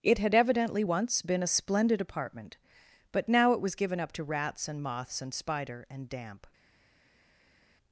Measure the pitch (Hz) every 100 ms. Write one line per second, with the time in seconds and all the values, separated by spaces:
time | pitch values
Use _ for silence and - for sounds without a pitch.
0 | - 220 208 220 240 233 233 208 202 170
1 | 240 - 170 180 180 - - 196 226 214
2 | 185 165 127 120 104 - _ - - _
3 | _ 202 - 240 240 240 190 - 196 180
4 | 160 - 147 151 147 - - 147 143 123
5 | 127 - 131 - - 151 135 120 - 135
6 | 127 127 113 101 - _ _ _ _ _
7 | _ _ _ _ _ _ _ _ _